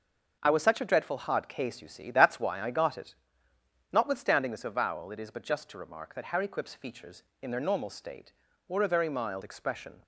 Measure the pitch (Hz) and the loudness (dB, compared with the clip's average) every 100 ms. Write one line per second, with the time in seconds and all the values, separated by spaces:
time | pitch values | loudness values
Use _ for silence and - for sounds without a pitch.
0 | _ _ _ _ 151 156 214 220 185 170 | _ _ _ _ 4 6 4 4 4 2
1 | - 135 - 123 - - 127 - 76 - | 2 -6 0 0 0 -2 -2 -4 -16 -12
2 | 92 123 160 - 110 92 113 131 160 - | 0 8 8 8 -4 -2 -4 0 -2 -2
3 | - _ _ _ _ _ _ _ _ 196 | -14 _ _ _ _ _ _ _ _ 2
4 | 269 247 - 156 131 110 120 107 95 82 | 2 0 2 2 2 -4 -4 -2 -2 -2
5 | 87 104 107 113 - 147 - 95 85 80 | -8 -8 -8 -10 -4 -4 -4 -14 -12 -12
6 | 78 - 113 180 202 - - - 127 - | -10 -10 -4 -4 -2 -6 -8 -10 -12 -12
7 | 76 92 _ _ 131 120 156 190 104 - | -16 -18 _ _ -6 -4 0 -2 -2 -8
8 | - 69 - _ _ _ _ 185 202 170 | -12 -12 -16 _ _ _ _ -2 2 2
9 | 165 135 113 98 101 - 139 120 - - | 2 -2 -2 -4 -8 -6 -4 -4 -12 -16